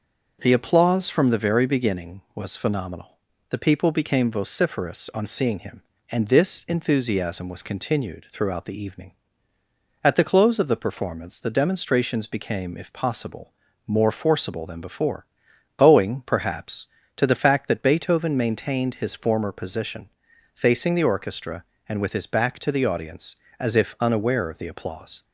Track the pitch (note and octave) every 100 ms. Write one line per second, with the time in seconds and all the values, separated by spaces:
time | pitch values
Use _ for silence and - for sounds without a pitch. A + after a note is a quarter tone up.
0 | _ _ _ _ B2+ B2 - E3+ F3 F#3+
1 | F#3 - C3 A2+ G#2 A2 B2+ C3+ A#2+ F2+
2 | E2+ F#2+ _ - G2 - A#2 G2+ F#2 F2
3 | - _ _ _ _ B2 - D3 E3+ D#3
4 | D3 C3+ A#2+ G#2+ G2 - F3 - F2 -
5 | - A2 G#2+ - B2+ G2+ - - _ _
6 | _ A#2+ G#2+ C3 F#3 - - E3+ D#3 C#3
7 | A#2+ F#2+ F2 E2+ F#2 F2 - G2 - D3+
8 | A2 E2 - - G2+ F2 - G2+ G2 -
9 | F2+ _ _ _ _ _ _ _ _ _
10 | C#3+ D#3 E3 F#3+ A3 A3+ D3+ A2+ G#2 -
11 | F#2 E2 E2+ - A#2+ A#2 D3+ F#3 - B2
12 | A#2+ A#2 G#2+ G#2 - G#2 F2+ F2+ F#2+ -
13 | B2+ A2+ - - - _ _ _ - A2
14 | A2 - D#3+ D3+ - E2+ E2 E2+ F2 -
15 | D#3 - _ _ _ _ _ - C#3+ C#3
16 | F#2+ C3 - A2 G#2 E2 - - - _
17 | _ - C3 A#2+ C#3+ C#3 - A2+ C3+ E3
18 | - E3 D#3+ C3+ A#2 G#2+ - C3 B2+ -
19 | G#2 - A2+ A2 G#2 - F#2 A2 G#2+ -
20 | G2 _ _ _ _ _ A#2+ A#2+ F3 F3
21 | D3 G2 - - - E2+ _ _ - G#2
22 | G2+ G2+ - A2 B2 - - C#3 B2 E2+
23 | D#2+ E2 - - _ _ B2 A2+ G2+ -
24 | A#2 A2+ A2 B2+ E2 D#2+ E2+ D#2+ F#2 E2
25 | - - _